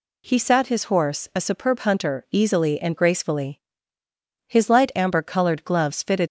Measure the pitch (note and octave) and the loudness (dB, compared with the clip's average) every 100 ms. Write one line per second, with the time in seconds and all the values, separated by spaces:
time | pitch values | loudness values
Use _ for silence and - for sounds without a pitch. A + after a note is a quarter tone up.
0 | _ _ - B3 - B3+ C4 A#3 - F#3 | _ _ -2 -2 2 2 2 -4 0 0
1 | D3 D3 - F#3 - F#3+ C4 B3 G#3 G3 | 0 -4 -8 -8 -4 -4 -2 -2 0 -2
2 | D#3 C3+ _ G3 G#3+ F3+ D#3+ D3 E3+ D#3+ | -2 -6 _ 0 2 2 0 -2 -4 0
3 | F3 F3 - D3 C#3 C#3+ _ _ _ _ | 0 0 -2 -4 -4 -10 _ _ _ _
4 | _ _ _ _ _ A3+ A3 A#3 C4+ - | _ _ _ _ _ 0 4 4 4 0
5 | F#3 E3+ - F#3 F3+ D#3 - F3 D3+ - | 0 -2 -2 -2 0 -2 -2 0 0 -4
6 | - F#3+ E3+ | -4 -2 0